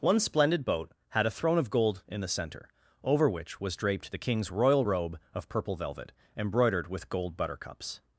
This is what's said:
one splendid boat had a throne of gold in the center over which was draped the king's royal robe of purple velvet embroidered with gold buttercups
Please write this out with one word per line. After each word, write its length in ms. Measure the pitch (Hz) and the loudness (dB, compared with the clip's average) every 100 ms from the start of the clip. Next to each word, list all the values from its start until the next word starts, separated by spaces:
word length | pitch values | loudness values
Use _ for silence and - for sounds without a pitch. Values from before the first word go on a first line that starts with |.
one 180 | 156 220 | 4 2
splendid 460 | - 151 147 170 | 2 4 4 2
boat 280 | 123 82 80 _ _ | 0 -2 -4 _ _
had 180 | 110 107 | 0 0
a 40 | |
throne 280 | - 160 170 | 0 2 2
of 100 | 120 | 2
gold 340 | 120 110 95 - | 2 2 0 -8
in 140 | 104 | -6
the 60 | 92 | -4
center 420 | - 80 - - _ _ _ | -4 -4 -10 -18 _ _ _
over 260 | 131 147 147 | 0 2 2
which 320 | 87 76 - | 0 -8 -6
was 140 | 98 | -6
draped 340 | - 101 98 - | 0 0 0 -4
the 80 | 92 | -6
king's 320 | - 113 92 | -2 -2 -2
royal 340 | 92 127 139 | 2 4 4
robe 360 | 110 92 85 82 _ | 2 0 -2 -6 _
of 160 | - - | -10 -4
purple 260 | 113 104 87 | -4 -4 -4
velvet 360 | 78 71 - _ _ - | -6 -8 -12 _ _ -6
embroidered 500 | 104 110 120 95 85 | -2 2 4 2 -2
with 220 | 90 - | -8 -4
gold 260 | 92 90 82 | -4 -4 -4
buttercups 640 | 82 71 - - - - _ | -6 -6 -12 -12 -14 -14 _